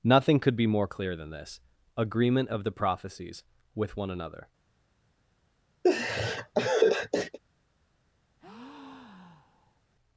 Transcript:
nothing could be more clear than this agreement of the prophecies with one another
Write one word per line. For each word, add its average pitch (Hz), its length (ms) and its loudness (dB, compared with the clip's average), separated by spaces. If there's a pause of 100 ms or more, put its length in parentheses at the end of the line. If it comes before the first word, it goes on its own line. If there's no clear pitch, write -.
nothing 135 360 6
could 127 160 2
be 117 120 2
more 104 200 2
clear 92 280 -6
than 78 140 -12
this 76 300 -14 (380)
agreement 120 520 2
of 107 140 -4
the 101 80 -2
prophecies 92 720 -4 (320)
with 107 200 -4
one 101 140 -4
another 85 380 -8 (4000)